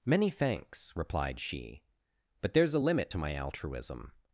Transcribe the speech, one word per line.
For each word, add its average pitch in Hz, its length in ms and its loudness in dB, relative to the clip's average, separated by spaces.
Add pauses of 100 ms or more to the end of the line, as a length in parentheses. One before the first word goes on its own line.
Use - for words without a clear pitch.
Many 190 240 4
thanks," - 640 -2
replied 71 440 -2
she," 60 440 -10 (580)
but - 120 -2
there's 156 220 6
a 151 40 4
limit 143 340 2
to 90 80 -2
my 73 160 -2
altruism. 67 800 -6 (180)